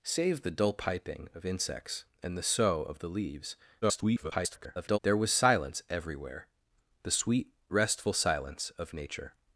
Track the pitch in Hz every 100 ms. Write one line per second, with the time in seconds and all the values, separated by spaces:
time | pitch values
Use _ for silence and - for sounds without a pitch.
0 | - - 175 160 - 82 104 101 - 92
1 | - 73 - 85 92 92 - 65 - -
2 | - _ 90 90 - - 107 80 - 76
3 | 85 95 85 73 - - - _ 107 -
4 | 107 120 - - 87 - - - - 104
5 | 98 104 107 - 127 110 69 - _ 87
6 | 80 69 69 64 - _ _ _ _ _
7 | 87 - - 120 - _ _ 98 107 -
8 | 104 - 90 73 69 71 - - 85 80
9 | 71 - 69 _ _